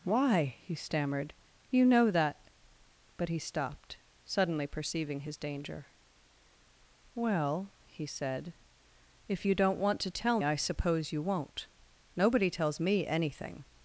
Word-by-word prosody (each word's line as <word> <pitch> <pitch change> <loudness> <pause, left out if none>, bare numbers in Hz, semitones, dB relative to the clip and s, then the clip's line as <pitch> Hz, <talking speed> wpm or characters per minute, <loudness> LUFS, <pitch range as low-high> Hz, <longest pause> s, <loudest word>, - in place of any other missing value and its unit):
"Why!" 190 - +3
he 175 - -6
stammered, 145 -2 -2 0.4
"you 255 -1 +6
know 235 -2 +8
that...." 160 -6 +1 0.7
but 175 -1 -2
he 165 - -1
stopped, 160 - -6 0.3
suddenly 165 -6 +1
perceiving 150 -1 -4
his 150 +1 -8
danger. 145 0 -8 1.3
"Well," 195 - -1 0.2
he 155 - -9
said, 140 +4 -5 0.7
"if 200 -1 -4
you 195 -1 +4
don't 190 0 +3
want 205 +1 +1
to 190 - -1
tell 235 +4 +1
I 150 +1 +2
suppose 160 +1 0
you 150 -1 -2
won't! 185 -6 -3 0.5
Nobody 200 0 +4
tells 155 -3 -1
me 185 +1 +2
anything." 160 -3 -3
165 Hz, 130 wpm, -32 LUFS, 150-195 Hz, 1.3 s, know